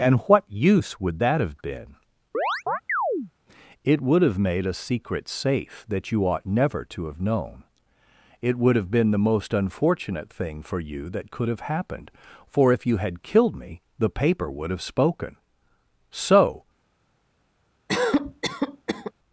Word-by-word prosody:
"And 125 Hz, 0 st, +6 dB
what 205 Hz, 0 st, +6 dB
use 165 Hz, -, +3 dB
would 90 Hz, -4 st, -3 dB
that -, -, +3 dB
have 75 Hz, -1 st, -5 dB
been?" -, -, -10 dB, 1.9 s
"It 145 Hz, +2 st, +4 dB
would 150 Hz, +7 st, +4 dB
have 100 Hz, -, +4 dB
made 95 Hz, -1 st, 0 dB
a 95 Hz, -, 0 dB
secret 120 Hz, +6 st, -5 dB
safe 135 Hz, -1 st, -2 dB
that 95 Hz, -2 st, -4 dB
you 105 Hz, -4 st, +1 dB
ought 90 Hz, -, -1 dB
never 125 Hz, +9 st, +1 dB
to 85 Hz, -3 st, -8 dB
have 75 Hz, +3 st, -12 dB
known." 105 Hz, +2 st, -3 dB, 0.8 s
"It 125 Hz, +1 st, 0 dB
would 125 Hz, 0 st, +5 dB
have 95 Hz, -5 st, -3 dB
been 115 Hz, -2 st, +3 dB
the 105 Hz, +1 st, +3 dB
most 110 Hz, -2 st, 0 dB
unfortunate 95 Hz, -5 st, -1 dB
thing 75 Hz, -1 st, -8 dB
for 90 Hz, +3 st, -5 dB
you 75 Hz, 0 st, -9 dB
that 105 Hz, -, -8 dB
could 120 Hz, -1 st, -3 dB
have 115 Hz, -, -5 dB
happened, 160 Hz, +4 st, -6 dB, 0.4 s
for 135 Hz, -3 st, +5 dB
if 125 Hz, -, +2 dB
you 115 Hz, -3 st, +2 dB
had 90 Hz, -4 st, -5 dB
killed 225 Hz, +1 st, +4 dB
me 90 Hz, -1 st, -14 dB, 0.2 s
the -, -, +2 dB
paper -, -, 0 dB
would 75 Hz, +4 st, -7 dB
have 95 Hz, -2 st, -4 dB
spoken. 165 Hz, +2 st, -1 dB, 0.8 s
So! -, -, +5 dB
105 Hz, 145 wpm, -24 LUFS, 90-125 Hz, 1.9 s, And